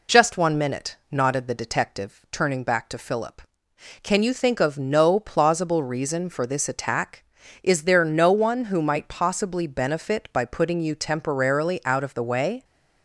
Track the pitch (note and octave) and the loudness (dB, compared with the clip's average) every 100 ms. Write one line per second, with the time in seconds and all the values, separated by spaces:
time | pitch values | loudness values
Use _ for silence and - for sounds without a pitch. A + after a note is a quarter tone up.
0 | - A#3+ A3+ - E3 D3+ D3 A2 - - | 6 4 4 0 0 2 -2 -4 -10 -16
1 | _ C#3+ C3 C3 B2 A#2 A2+ D3 A#2+ - | _ 0 0 0 -4 -8 -4 -2 -2 -6
2 | G2+ _ _ - D3+ C3 B2 A2+ - B2 | -12 _ _ -4 -2 -2 -2 -2 -4 -14
3 | - A#2+ - - - _ _ _ - - | -6 -6 -6 -16 -20 _ _ _ -20 -20
4 | - G3+ A3+ B3+ B3+ A#3 D#3+ C#3+ C3+ D3 | 0 2 2 0 0 2 0 0 0 4
5 | D#3+ G3 - - D3+ E3 F3 E3+ C3 B2 | 4 4 0 2 2 2 0 -2 -2 -4
6 | C#3 E3 F3+ - B2 C#3+ - - - B2+ | -4 -4 -6 -6 -4 -4 -6 -6 -4 -4
7 | F3+ - _ _ - - - F3 D#3 F#3 | -4 -12 _ _ -20 -4 0 0 4 4
8 | E3 D#3 F3 G#3 A3 B3 A3+ F#3+ D3+ D3 | 4 4 4 4 2 0 -2 -2 0 -2
9 | - - F3 F#3 G3 F3+ E3 C3+ C3 D#3+ | -4 -2 -2 -2 -4 -4 -4 -2 -2 -2
10 | - G#3+ - C3 A#2+ - E3 F3 D#3+ D3+ | -2 -4 -2 -4 -4 -2 -2 0 -2 -4
11 | - D#3 - C3+ C3 C#3+ E3 F#3 B2+ C3+ | -4 -4 -2 0 2 2 0 -2 -2 -2
12 | C#3 - A#2+ B2 D#3 B3 _ _ _ _ | -2 -6 -2 -2 -2 -4 _ _ _ _